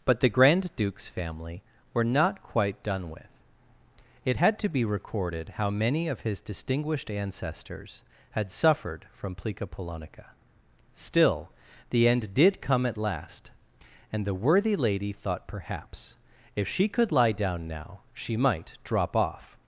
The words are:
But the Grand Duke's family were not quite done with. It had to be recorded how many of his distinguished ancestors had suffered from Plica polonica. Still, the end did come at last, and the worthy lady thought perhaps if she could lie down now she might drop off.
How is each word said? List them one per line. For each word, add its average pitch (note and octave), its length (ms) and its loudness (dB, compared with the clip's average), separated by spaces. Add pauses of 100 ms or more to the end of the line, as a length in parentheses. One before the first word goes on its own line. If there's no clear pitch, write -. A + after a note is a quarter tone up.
But B2 140 4
the B2+ 100 6
Grand D3+ 460 4
Duke's G2+ 320 -2
family E2 540 -8 (320)
were A#2 100 2
not D3+ 380 2
quite G2+ 420 -2
done F#2+ 260 -4
with. - 320 -16 (840)
It B2+ 140 0
had F3+ 240 2
to G#3 100 -2
be C3+ 160 0
recorded F#2 720 -4
how G#2 140 0
many B2+ 380 0
of B2+ 120 -6
his G#2+ 200 -2
distinguished C#3+ 720 -4
ancestors G2 920 -6 (300)
had G#2 180 -2
suffered F2+ 640 0
from F#2 200 -6
Plica G#2+ 320 -6
polonica. E2+ 600 -10 (680)
Still, G2 580 2 (400)
the A#2 160 6
end A2+ 280 2
did F3+ 260 4
come B2+ 240 2
at A#2 120 -2
last, G2+ 540 -6 (600)
and G#2+ 120 -2
the G2 100 -2
worthy F#3 420 2
lady G2+ 360 0
thought - 340 -4
perhaps - 720 -8 (380)
if G2+ 120 0
she G#3 220 0
could A3 240 0
lie A#2+ 180 6
down F#2 380 -2
now D#2+ 320 -10 (120)
she - 240 -4
might A2+ 460 0
drop G2 320 0
off. F2 400 -2 (120)